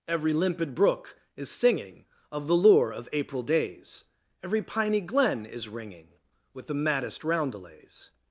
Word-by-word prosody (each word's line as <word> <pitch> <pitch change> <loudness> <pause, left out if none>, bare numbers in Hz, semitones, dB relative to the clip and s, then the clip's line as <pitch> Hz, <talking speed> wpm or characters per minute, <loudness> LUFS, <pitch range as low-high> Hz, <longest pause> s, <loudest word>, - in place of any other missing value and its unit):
Every 160 -2 0
limpid 165 -3 -1
brook 200 - +1 0.2
is - - -1
singing - - +2 0.3
Of 150 -1 -6
the 170 - +4
lure 175 - +7
of 120 +2 -9
April 140 -3 -3
days; 160 +6 -2 0.4
Every 215 +3 -2
piney 215 -1 0
glen 215 - +1
is 110 0 -8
ringing 105 -7 -12 0.5
With 130 -1 -12
the 150 - -5
maddest 145 -2 -1
roundelays. 140 - -5
155 Hz, 145 wpm, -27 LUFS, 125-185 Hz, 0.5 s, lure